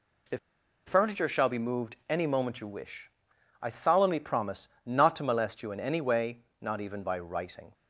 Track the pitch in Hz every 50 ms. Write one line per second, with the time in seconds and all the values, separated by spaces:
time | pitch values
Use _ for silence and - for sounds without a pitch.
0 | _ _ _ _ _ _ 135 123 _ _ _ _ _ _ _ _ _ - - 185
1 | 208 220 202 - 175 143 - - 135 127 123 120 117 123 123 123 120 110 - _
2 | _ - 151 170 170 151 135 131 127 127 120 - 110 104 101 90 64 - - -
3 | - - _ _ _ _ _ _ _ _ _ _ - 120 - - - 165 165 190
4 | 196 190 175 151 151 - 147 120 107 98 95 - - _ _ _ _ 123 123 135
5 | 147 165 165 - 151 131 117 113 113 101 - - - 107 101 98 95 131 156 170
6 | 143 123 120 117 117 117 120 120 _ _ _ _ - 110 107 104 104 98 101 101
7 | 95 92 92 90 87 85 87 87 90 90 - - 82 - - _ _